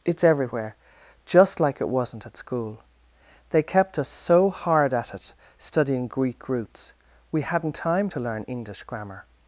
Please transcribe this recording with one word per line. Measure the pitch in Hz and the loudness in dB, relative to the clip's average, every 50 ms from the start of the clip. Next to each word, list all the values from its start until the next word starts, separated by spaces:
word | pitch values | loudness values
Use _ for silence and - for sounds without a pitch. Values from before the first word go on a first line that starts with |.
| _ | _
It's | 175 165 - 180 | -4 0 4 4
everywhere | 165 156 143 131 117 - 117 110 110 - _ _ _ _ _ - - - _ _ | 4 6 4 0 -4 -4 -6 -6 -8 -10 _ _ _ _ _ -20 -20 -20 _ _
just | - - 175 196 - - - | 4 6 6 6 6 4 0
like | 165 143 135 - | 0 0 0 -2
it | - 85 | -4 -2
wasn't | 123 127 123 - - 110 - | 0 -2 -2 -2 -8 -12 -14
at | 117 - | -10 -10
school. | - - - 127 123 113 107 110 110 - _ _ _ _ _ _ _ _ - - _ _ _ | -10 -8 -6 -6 -6 -6 -6 -10 -14 -20 _ _ _ _ _ _ _ _ -20 -20 _ _ _
They | - 160 156 | 0 0 0
kept | - - 190 190 190 - 156 | 4 2 2 2 2 -2 -4
us | 135 - | -2 -2
so | - - - - 170 175 190 196 | -4 -4 2 4 6 6 6 4
hard | 180 - - 180 160 156 147 135 127 | 0 -2 -2 2 4 4 4 4 0
at | 117 110 - - | -2 -4 -6 -12
it, | 92 - - - _ - - _ | -12 -12 -14 -14 _ -20 -20 _
studying | _ - - - 160 147 139 135 127 127 | _ -6 0 0 2 2 2 0 -2 -4
Greek | 117 - 135 131 127 123 _ - - | -4 -2 -2 -2 -2 -2 _ -6 -4
roots, | 131 123 107 - _ - - - _ _ _ _ _ _ _ _ | -4 -4 -4 -6 _ -10 -10 -10 _ _ _ _ _ _ _ _
we | - 156 | -4 -4
hadn't | 135 - 175 165 160 156 - | -2 -2 -2 -2 -2 -2 -6
time | - - 165 170 190 208 190 | -4 -2 -2 0 0 -2 -2
to | - 139 | -4 -4
learn | 120 120 110 110 - | -4 -4 -4 -6 -6
English | - 127 123 113 104 98 - - | -8 -8 -10 -8 -10 -12 -14 -12
grammar. | - 120 110 107 101 95 95 - _ _ _ _ | -10 -10 -10 -10 -12 -14 -18 -20 _ _ _ _